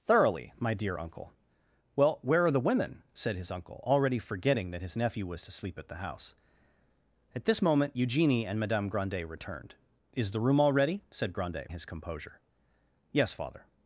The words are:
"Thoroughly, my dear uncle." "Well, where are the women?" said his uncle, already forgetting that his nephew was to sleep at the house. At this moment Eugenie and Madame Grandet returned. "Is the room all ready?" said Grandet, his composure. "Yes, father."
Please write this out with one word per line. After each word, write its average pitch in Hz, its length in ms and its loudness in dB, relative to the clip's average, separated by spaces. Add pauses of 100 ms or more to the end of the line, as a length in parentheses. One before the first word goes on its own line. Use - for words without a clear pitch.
"Thoroughly, 113 500 4
my 113 160 0
dear 98 240 -2
uncle." - 340 -10 (640)
"Well, 143 280 4
where 160 220 4
are 165 60 4
the 135 80 2
women?" 170 440 0 (100)
said - 220 -2
his 90 160 -6
uncle, - 320 -10
already 135 340 2
forgetting 104 540 -2
that 87 100 -6
his 90 160 -6
nephew 107 300 -2
was 87 160 -8
to - 80 -12
sleep - 260 -8
at 76 120 -14
the 82 80 -12
house. 87 360 -10 (1000)
At - 100 -8
this 220 160 4
moment 147 340 4
Eugenie 123 520 2
and 104 120 -2
Madame 104 300 0
Grandet 95 380 -2
returned. 80 480 -12 (380)
"Is 107 180 -2
the 110 80 -2
room 135 200 4
all 147 140 6
ready?" 143 380 0
said 95 220 -4
Grandet, 85 340 -4
his 85 160 -8
composure. - 560 -10 (720)
"Yes, 135 220 0
father." 65 320 -10 (200)